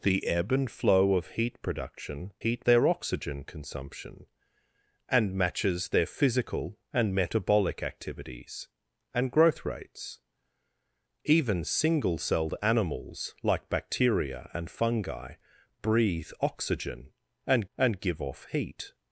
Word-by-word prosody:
The 95 -1 +2
ebb 85 +5 0
and 130 -1 +2
flow 95 -2 +4
of 90 - -2
heat 115 +1 -2
production 90 +7 -6
heat 120 +2 -2
their 120 -1 +6
oxygen 70 -1 -2
consumption, 70 -2 -10 0.8
and 110 -7 +3
matches 95 0 0
their - - +4
physical 120 - 0 0.2
and 110 -5 +2
metabolic 95 +1 +2
activities, - - -8 0.4
and 125 +1 0
growth 160 +3 +5
rates. - - -8 1.1
Even 125 - +3
single 155 - +2
celled 80 +1 0
animals 110 -6 -1
like - - 0
bacteria 70 - 0
and 85 -1 -5
fungi 115 -3 -2 0.5
breathe 110 -6 +1
oxygen 65 +2 -3 0.3
and 115 -8 +2
and 115 -7 +2
give 90 -6 -2
off 70 -1 -7
heat. - - -4
100 Hz, 115 wpm, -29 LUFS, 85-120 Hz, 1.1 s, their